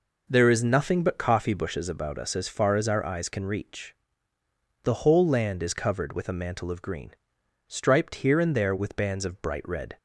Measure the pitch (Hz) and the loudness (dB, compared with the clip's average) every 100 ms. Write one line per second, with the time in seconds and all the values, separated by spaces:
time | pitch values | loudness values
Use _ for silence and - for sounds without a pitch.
0 | _ _ _ 123 120 117 120 131 - 180 | _ _ _ 6 6 6 4 2 2 2
1 | 175 - - 113 - 95 80 - 87 76 | 0 0 2 2 2 -2 -2 -4 -6 -4
2 | 76 65 - 95 - - 104 104 110 107 | -6 -6 -6 -6 -6 0 2 2 0 -2
3 | 90 87 90 - 98 104 - - - _ | -2 -6 -6 -6 -4 -6 -6 -16 -18 _
4 | _ _ _ _ _ _ _ _ - 117 | _ _ _ _ _ _ _ _ -4 2
5 | 151 165 175 127 107 92 87 - 110 95 | 4 6 4 2 0 -2 -4 -2 -2 -2
6 | 78 - - 90 87 90 87 87 - 82 | -4 -6 -6 -6 -6 -6 -8 -8 -8 -10
7 | 55 _ _ _ _ _ _ - - 131 | -10 _ _ _ _ _ _ -2 2 2
8 | - - 135 151 170 131 98 95 101 - | 2 -2 2 4 2 2 2 0 -2 -2
9 | 101 98 92 92 - 73 - 85 65 - | -2 -2 -6 -4 -6 -6 -6 -6 -8 -12